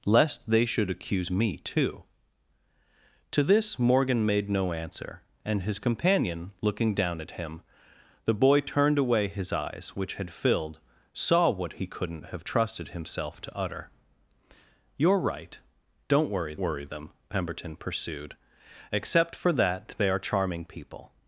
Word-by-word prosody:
"Lest 115 Hz, +3 st, +4 dB
they 110 Hz, +1 st, +5 dB
should 110 Hz, -4 st, 0 dB
accuse 95 Hz, -1 st, -2 dB
me, 95 Hz, -1 st, +1 dB
too?" -, -, -2 dB, 1.3 s
To 145 Hz, -, +4 dB
this 210 Hz, +4 st, +4 dB
Morgan 125 Hz, -2 st, +4 dB
made 105 Hz, -1 st, +1 dB
no 95 Hz, -3 st, +1 dB
answer, 80 Hz, -1 st, -7 dB, 0.2 s
and 105 Hz, -3 st, -1 dB
his 105 Hz, 0 st, 0 dB
companion, 110 Hz, -, +1 dB
looking 105 Hz, +1 st, +1 dB
down 85 Hz, -5 st, 0 dB
at 80 Hz, -, -9 dB
him, 80 Hz, -1 st, -8 dB, 0.6 s
the 115 Hz, -, +2 dB
boy 135 Hz, +6 st, +6 dB
turned 145 Hz, +1 st, +2 dB
away 120 Hz, -7 st, +3 dB
his 95 Hz, -2 st, -5 dB
eyes, -, -, -3 dB
which 95 Hz, 0 st, -4 dB
had 90 Hz, -3 st, -6 dB
filled, 80 Hz, -1 st, 0 dB, 0.3 s
saw 170 Hz, 0 st, +4 dB
what 90 Hz, -5 st, -3 dB
he 95 Hz, -, -5 dB
couldn't 85 Hz, -4 st, -7 dB
have -, -, -9 dB
trusted 115 Hz, -1 st, -1 dB
himself 80 Hz, -1 st, -5 dB
to -, -, -10 dB
utter. -, -, -5 dB, 1.1 s
"You're 185 Hz, +6 st, +5 dB
right. -, -, -4 dB, 0.5 s
Don't 145 Hz, -3 st, +3 dB
worry 85 Hz, -6 st, -3 dB
worry 80 Hz, -6 st, -2 dB
them," 75 Hz, +1 st, -10 dB, 0.2 s
Pemberton 85 Hz, -3 st, -4 dB
pursued. 75 Hz, -2 st, -5 dB, 0.6 s
"Except 165 Hz, 0 st, +3 dB
for 180 Hz, -, +2 dB
that, 95 Hz, -, +1 dB
they 100 Hz, -3 st, +3 dB
are 95 Hz, +1 st, +1 dB
charming 95 Hz, -4 st, -1 dB
people." -, -, -14 dB
100 Hz, 145 wpm, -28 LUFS, 85-125 Hz, 1.3 s, boy